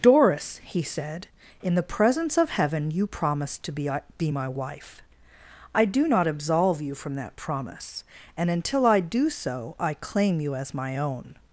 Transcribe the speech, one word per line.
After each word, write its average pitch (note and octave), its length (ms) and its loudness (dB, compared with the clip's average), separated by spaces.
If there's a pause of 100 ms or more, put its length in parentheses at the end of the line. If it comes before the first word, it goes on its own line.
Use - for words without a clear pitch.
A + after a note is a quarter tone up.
"Doris," A#3+ 600 6
he - 180 -4
said, D#3 460 -8 (340)
"in F3 140 0
the F3+ 80 2
presence C#4 520 2
of E4 140 4
Heaven D3+ 400 0
you F3 160 0
promised D3 600 -4
to E3 60 -6
be C#3+ 160 -4 (300)
be D#3 140 0
my C#3 180 -2
wife. - 560 -10 (720)
I G#3+ 80 6
do B3+ 240 2
not G#3 180 4
absolve D#3+ 560 2
you C#3 140 -6
from C#3 220 -8
that B2+ 180 -8
promise, - 720 -8 (320)
and F3 120 0
until F3 360 0
I G#3+ 160 6
do A#3 280 0
so, B2+ 480 -6
I D3+ 180 -2
claim G3+ 440 0
you C#3+ 160 -2
as C3+ 180 -8
my C3 240 -6
own." C3 380 -6 (180)